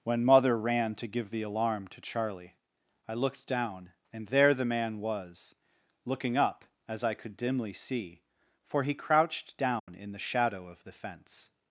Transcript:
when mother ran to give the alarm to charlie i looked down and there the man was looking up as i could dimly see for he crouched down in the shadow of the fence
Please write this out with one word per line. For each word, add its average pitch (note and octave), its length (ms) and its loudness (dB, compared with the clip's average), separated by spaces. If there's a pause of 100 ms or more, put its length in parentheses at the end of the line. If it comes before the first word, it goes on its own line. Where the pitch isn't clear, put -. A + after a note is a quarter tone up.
when A#2 220 0
mother B2+ 320 8
ran A2+ 380 0
to B2 100 -8
give G#2+ 240 -4
the A2 140 -4
alarm G#2+ 460 -2
to - 120 -18
charlie G2 540 -6 (520)
i A2+ 60 -6
looked B2+ 320 -2
down G2+ 460 -2 (200)
and A2 180 -10
there C#3 260 6
the B2+ 100 -2
man A#2 320 0
was G2+ 560 -6 (520)
looking B2+ 300 -2
up B2+ 300 0 (220)
as A2 160 -6
i A2+ 100 0
could G#2 240 -12
dimly B2 340 -2
see F#2 520 -8 (400)
for - 180 -2
he C#3 140 -2
crouched - 640 0
down B2 360 -2
in G2+ 180 -12
the G2+ 80 -10
shadow G#2+ 480 0
of F2 160 -18
the - 80 -16
fence - 600 -14 (180)